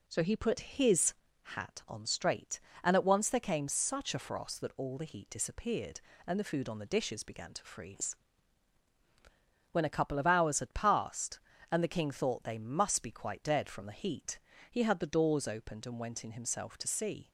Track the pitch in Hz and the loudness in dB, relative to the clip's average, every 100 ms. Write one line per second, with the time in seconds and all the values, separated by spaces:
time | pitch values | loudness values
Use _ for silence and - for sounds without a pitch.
0 | _ - 165 220 226 - - - 262 175 | _ 0 2 2 2 0 -4 4 6 6
1 | - - _ _ - - 95 - - 110 | 4 0 _ _ -10 -10 -10 -14 -12 -10
2 | 110 - 180 127 - - - - 175 185 | -4 0 2 0 -6 -12 -12 0 4 6
3 | 180 196 214 247 - 156 143 - - 277 | 6 4 4 0 0 -2 0 -2 -2 -2
4 | - - - 101 - - 123 - 131 135 | -4 -6 -4 -6 -4 -6 -6 -4 -6 -4
5 | 160 104 - 110 - - 233 196 87 - | -8 -10 -12 -6 -6 -6 -4 -4 -4 -10
6 | - - - 190 202 147 127 107 101 208 | -20 -14 -4 -4 -2 -2 -2 -6 -2 -2
7 | - 107 - 98 85 - - - 90 98 | -2 -8 -10 -12 -12 -14 -16 -14 -14 -6
8 | - - _ _ _ _ _ _ _ _ | -6 -6 _ _ _ _ _ _ _ _
9 | _ _ - _ _ _ _ 175 151 - | _ _ -20 _ _ _ _ 0 2 0
10 | 143 143 156 180 160 139 127 - 214 160 | 0 2 6 6 4 2 -4 2 4 4
11 | 98 - - - _ - - 170 170 175 | 2 -6 -8 -10 _ -20 -2 0 2 0
12 | 151 - 139 120 - 113 110 147 202 - | -2 0 0 0 -6 -8 -4 0 2 0
13 | 120 - 110 101 - 147 - - 101 - | -4 -8 -8 -6 0 0 0 -8 -10 -6
14 | 202 117 - - _ - - 240 220 185 | -4 -4 -8 -14 _ -20 -6 0 2 2
15 | 156 160 160 151 127 110 - 107 123 117 | 2 4 4 2 0 -6 -8 -10 -8 -6
16 | 117 117 113 110 117 - 98 - - - | -6 -8 -10 -8 -4 -4 -6 -8 -4 -2
17 | 214 156 - | -4 -6 -10